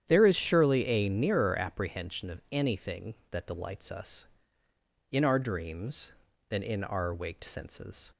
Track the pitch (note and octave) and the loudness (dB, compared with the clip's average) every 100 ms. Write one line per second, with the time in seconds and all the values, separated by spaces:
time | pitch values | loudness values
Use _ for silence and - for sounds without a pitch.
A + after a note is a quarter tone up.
0 | _ E3+ G#3+ F3+ - E3+ D3 C3+ A2+ A2+ | _ 8 8 6 4 6 6 4 4 2
1 | G2+ G2 D#3 F#3+ G2+ - F#2 - F2+ F#2+ | 2 2 2 2 2 0 -4 -4 -6 -4
2 | F2 - F2+ E2 _ C#3+ C#3+ F#2+ - F2+ | -8 -8 -10 -12 _ -2 0 -2 -6 -8
3 | G2+ - _ F2 - F2 F2+ G2 - F#2 | -10 -14 _ -8 -6 -8 -8 -8 -8 -8
4 | - - - _ _ _ _ _ _ _ | -6 -8 -10 _ _ _ _ _ _ _
5 | _ C3 D3 C3 B2 F2+ E2 E2 A2 - | _ 0 2 2 0 -4 -6 -8 -6 -6
6 | - - _ _ _ G2+ - G#2+ G2 G2 | -10 -16 _ _ _ -6 -2 -4 -2 -2
7 | F2 E2+ E2+ E2+ - D#2+ E2 - - - | -2 -4 -6 -6 -6 -6 -6 -10 -8 -8
8 | - | -8